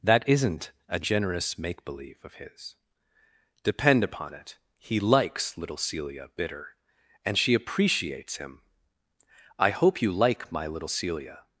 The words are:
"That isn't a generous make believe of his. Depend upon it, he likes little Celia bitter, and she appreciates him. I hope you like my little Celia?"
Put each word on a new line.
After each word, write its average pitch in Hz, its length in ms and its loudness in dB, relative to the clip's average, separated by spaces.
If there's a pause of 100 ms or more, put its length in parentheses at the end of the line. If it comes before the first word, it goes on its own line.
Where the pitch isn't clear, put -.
"That 110 240 6
isn't 135 440 2 (180)
a 90 100 -2
generous 92 580 -2
make - 280 -8
believe 69 380 -10
of - 120 -18
his. - 400 -18 (880)
Depend 131 400 4
upon 73 300 -6
it, - 240 -18 (200)
he - 220 -4
likes 110 580 2
little 80 200 -8
Celia 69 580 -6
bitter, 76 400 -6 (480)
and 101 140 -2
she - 160 2
appreciates 101 840 0
him. 67 240 -12 (1000)
I 95 100 4
hope 175 320 4
you 107 100 2
like 110 400 0
my 80 140 -4
little 78 220 -6
Celia?" 76 560 -6 (160)